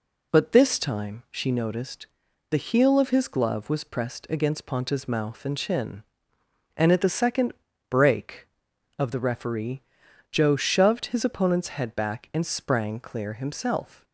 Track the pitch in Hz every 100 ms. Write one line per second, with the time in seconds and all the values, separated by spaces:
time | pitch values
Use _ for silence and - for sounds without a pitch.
0 | _ _ _ 156 156 233 269 - - 107
1 | 104 113 _ - 135 123 113 113 131 -
2 | - _ _ _ _ 151 - 233 262 277
3 | 269 262 254 131 113 110 - 151 - -
4 | 117 - - 156 147 151 - 127 123 139
5 | - 117 107 113 135 143 - 170 107 98
6 | - _ _ _ _ _ _ - 165 180
7 | 190 - 240 254 247 - _ _ _ 127
8 | 143 110 - - _ _ _ _ _ -
9 | 135 127 123 120 120 113 110 131 _ _
10 | _ _ _ - 151 143 - - 196 233
11 | - 233 247 - 185 180 - - 117 -
12 | 107 107 - 160 165 - - 120 107 110
13 | - 117 104 110 135 - 247 202 - -
14 | _